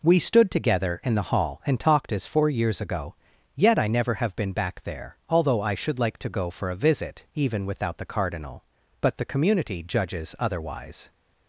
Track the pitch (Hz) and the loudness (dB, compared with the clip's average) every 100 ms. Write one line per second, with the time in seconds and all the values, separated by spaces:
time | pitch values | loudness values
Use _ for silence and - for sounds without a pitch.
0 | 156 180 - 233 208 - 113 92 90 87 | 6 4 6 6 6 2 2 2 0 -2
1 | 131 107 98 110 82 - - 131 - 151 | 0 0 2 0 0 -2 -2 0 4 2
2 | - 101 - 156 151 127 113 101 92 87 | 2 -4 0 0 2 2 0 0 -4 -4
3 | 76 - _ _ _ - 208 220 107 120 | -6 -12 _ _ _ 2 4 4 2 0
4 | 120 107 117 - 98 92 92 - - 71 | 0 -2 -2 -2 -4 -2 -4 -6 -10 -10
5 | - _ - 165 147 117 104 101 - 123 | -12 _ 0 2 2 0 0 -2 -4 -2
6 | 117 - 113 98 90 - 92 90 151 156 | -2 -2 -6 -4 -4 -4 -6 0 0 0
7 | 78 - _ - 139 110 98 95 90 - | -4 -10 _ -4 -2 -2 -4 -4 -4 -4
8 | - - 92 85 73 64 _ _ _ _ | -6 -2 -2 -2 -10 -14 _ _ _ _
9 | 143 - - 139 175 208 - 90 82 117 | -2 -2 -4 0 2 0 -2 -6 -2 -2
10 | 92 92 80 - 117 90 80 - - - | 0 -4 -6 -4 -4 -4 -6 -10 -10 -12
11 | - _ _ _ | -14 _ _ _